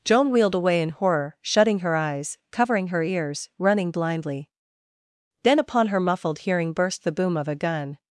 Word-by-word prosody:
Joan 260 +5 +4
wheeled 215 -6 +4
away 180 -2 +2
in 160 - -2
horror, 155 -3 -1
shutting 215 -1 +4
her 170 -3 -1
eyes, 150 -2 -3
covering 235 -6 +1
her 175 -2 -1
ears, 160 -4 -4
running 195 -2 +2
blindly. 160 -4 -4 0.9
Then 270 +5 +6
upon 235 -7 +2
her 195 -2 0
muffled 175 -4 -1
hearing 175 -4 -1
burst 180 +3 -2
the 170 - -1
boom 180 +1 -1
of 150 0 -3
a 150 - -3
gun. 150 -3 -4
175 Hz, 175 wpm, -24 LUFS, 155-195 Hz, 0.9 s, Then